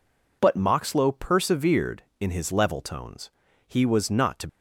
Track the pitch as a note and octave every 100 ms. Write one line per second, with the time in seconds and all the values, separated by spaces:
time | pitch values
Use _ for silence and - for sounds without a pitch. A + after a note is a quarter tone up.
0 | _ _ _ _ - F#2+ G2 C3+ - D3
1 | C3+ - - F3+ - E3 E3 C#3 B1+ A#1
2 | _ _ G2 F2 D#2 F#2+ G#2 C#2+ - C#2+
3 | A#1+ G1+ - _ _ _ _ B2 B2+ A2
4 | G2 G#2+ A#2+ - D#2+ _